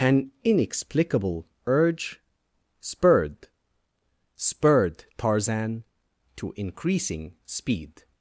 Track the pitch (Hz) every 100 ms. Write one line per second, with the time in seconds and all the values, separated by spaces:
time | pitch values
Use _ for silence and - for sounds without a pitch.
0 | 131 135 131 _ 226 202 107 - - 151
1 | 170 131 98 82 - _ - 139 165 165
2 | - - _ _ _ _ _ _ - -
3 | 180 131 76 73 - _ _ _ _ _
4 | _ _ _ - - - 151 143 92 80
5 | - - 110 107 104 110 110 113 - _
6 | _ _ _ - 101 - 95 - 165 190
7 | - 80 78 - - - - 101 76 -
8 | _ _